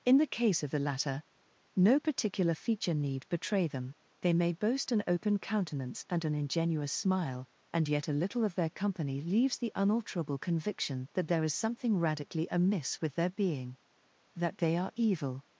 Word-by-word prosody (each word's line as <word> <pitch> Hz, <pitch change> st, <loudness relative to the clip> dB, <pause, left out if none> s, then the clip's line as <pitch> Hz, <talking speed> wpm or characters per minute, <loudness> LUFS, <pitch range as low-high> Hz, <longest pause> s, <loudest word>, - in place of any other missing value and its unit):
In 255 Hz, +2 st, +8 dB
the 305 Hz, +2 st, +5 dB
case 220 Hz, -, +2 dB
of 145 Hz, -, -4 dB
the 150 Hz, -, 0 dB
latter, 140 Hz, 0 st, -1 dB, 0.5 s
no 225 Hz, +11 st, +7 dB
particular 205 Hz, -, +1 dB
feature 200 Hz, -1 st, -1 dB
need 140 Hz, -3 st, -2 dB
betray 175 Hz, +1 st, 0 dB
them; 130 Hz, 0 st, -6 dB, 0.3 s
they 175 Hz, -1 st, +4 dB
may 170 Hz, 0 st, +3 dB
boast 235 Hz, +10 st, 0 dB
an 215 Hz, -3 st, +2 dB
open 200 Hz, +4 st, +2 dB
countenance 155 Hz, -, -3 dB
and 170 Hz, -2 st, -1 dB
an 150 Hz, -1 st, 0 dB
ingenuous 150 Hz, 0 st, 0 dB
smile; 160 Hz, -, -1 dB, 0.2 s
and 160 Hz, -3 st, +1 dB
yet 145 Hz, 0 st, 0 dB
a 145 Hz, -1 st, 0 dB
little 210 Hz, +7 st, 0 dB
of 205 Hz, -5 st, 0 dB
their 165 Hz, -4 st, 0 dB
company 160 Hz, -9 st, -2 dB
leaves 225 Hz, -, +2 dB
the 235 Hz, -3 st, -2 dB
unalterable 195 Hz, -, 0 dB
conviction 155 Hz, -6 st, -2 dB
that 180 Hz, -4 st, -1 dB
there 165 Hz, -2 st, +2 dB
is 155 Hz, -1 st, +1 dB
something 225 Hz, -2 st, 0 dB
radically 160 Hz, +1 st, -1 dB
amiss 180 Hz, -3 st, +1 dB
with 155 Hz, -4 st, -2 dB
their 170 Hz, +2 st, +1 dB
being: 150 Hz, -11 st, -2 dB, 0.6 s
that 170 Hz, -1 st, -2 dB
they 165 Hz, -1 st, +2 dB
are 180 Hz, +2 st, -1 dB
evil. 155 Hz, -, 0 dB
170 Hz, 175 wpm, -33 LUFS, 150-205 Hz, 0.6 s, In